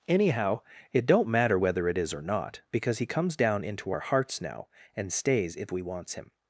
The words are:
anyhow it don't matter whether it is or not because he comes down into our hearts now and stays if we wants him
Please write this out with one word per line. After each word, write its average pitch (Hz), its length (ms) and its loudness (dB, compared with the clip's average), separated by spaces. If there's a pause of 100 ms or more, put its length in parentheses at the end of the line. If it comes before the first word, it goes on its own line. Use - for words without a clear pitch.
anyhow 123 540 2 (300)
it 120 140 4
don't 185 220 6
matter 113 300 4
whether 90 340 2
it 87 80 0
is 80 160 -2
or 73 80 -8
not 85 400 -4 (100)
because 120 280 -2
he 120 60 -2
comes 165 300 -2
down 104 280 0
into 101 280 -6
our - 100 -2
hearts - 420 -2
now 58 260 -10 (280)
and 98 160 -6
stays 98 440 0
if 101 160 -8
we 92 100 -2
wants 90 320 -8
him - 180 -12 (180)